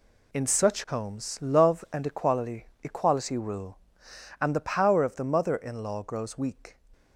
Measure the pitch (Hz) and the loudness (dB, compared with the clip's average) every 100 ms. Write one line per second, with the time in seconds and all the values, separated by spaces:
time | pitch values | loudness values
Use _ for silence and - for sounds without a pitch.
0 | _ _ _ 143 131 - 196 - - 127 | _ _ _ -4 0 4 2 2 -6 -6
1 | 104 104 - - 139 147 165 165 - 147 | -6 -10 -10 -8 4 6 6 4 -6 -6
2 | 143 - 147 127 120 113 - _ - - | -6 -2 0 0 -2 -8 -12 _ -12 0
3 | 175 139 - 127 107 101 95 - _ _ | 2 2 0 -4 -4 -6 -8 -14 _ _
4 | - - - - 151 147 - - 202 190 | -20 -20 -20 -4 0 0 -2 2 4 4
5 | 135 - 131 156 175 139 156 117 107 104 | 2 0 0 0 0 -4 -4 -8 -6 -6
6 | 98 113 110 - 135 - - _ _ - | -6 -6 -6 -4 -6 -6 -20 _ _ -20
7 | _ | _